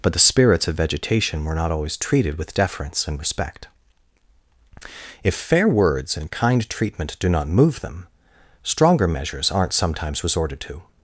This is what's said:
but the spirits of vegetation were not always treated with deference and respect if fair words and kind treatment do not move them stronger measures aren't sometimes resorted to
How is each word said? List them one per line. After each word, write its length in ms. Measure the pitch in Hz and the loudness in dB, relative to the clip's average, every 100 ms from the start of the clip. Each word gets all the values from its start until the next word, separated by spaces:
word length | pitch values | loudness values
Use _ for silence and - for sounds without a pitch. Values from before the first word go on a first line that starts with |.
but 120 | - | 0
the 60 | - | 2
spirits 480 | - - 127 85 - | 4 6 6 4 0
of 80 | |
vegetation 680 | 80 80 73 - 110 - 78 | -2 -2 -2 -2 -2 0 -4
were 100 | 76 | -4
not 160 | 80 82 | -2 -2
always 260 | 78 76 - | -2 -4 -6
treated 400 | - 143 87 78 | 0 0 0 -4
with 160 | 76 | -4
deference 540 | - 95 - 73 - - | -2 -2 -2 -8 -6 -6
and 120 | 73 | -6
respect 480 | 82 - 78 - - _ _ _ _ _ _ _ _ _ _ - - - - - | -6 -6 -8 -10 -20 _ _ _ _ _ _ _ _ _ _ -20 -20 -18 -20 -2
if 120 | - | -2
fair 320 | - - 165 214 | -2 0 2 4
words 500 | 110 90 67 67 - | 4 4 2 -4 -8
and 140 | 80 | -8
kind 360 | - 120 123 104 | 0 2 2 0
treatment 500 | - 110 - 76 - | -4 -4 -4 -8 -2
do 100 | 92 | 0
not 200 | 85 71 | 0 2
move 340 | 101 160 131 | 4 4 2
them 260 | - 87 90 _ _ _ _ _ | -10 -12 -16 _ _ _ _ _
stronger 440 | - - 160 170 90 | -8 2 4 6 2
measures 440 | 69 - 69 - | 0 -6 -6 -2
aren't 220 | 92 92 | 0 -2
sometimes 500 | - 87 78 76 73 | 0 -2 -2 -6 -4
resorted 360 | 85 87 80 69 | -2 -2 -2 -6
to 200 | - 71 - _ | -12 -16 -18 _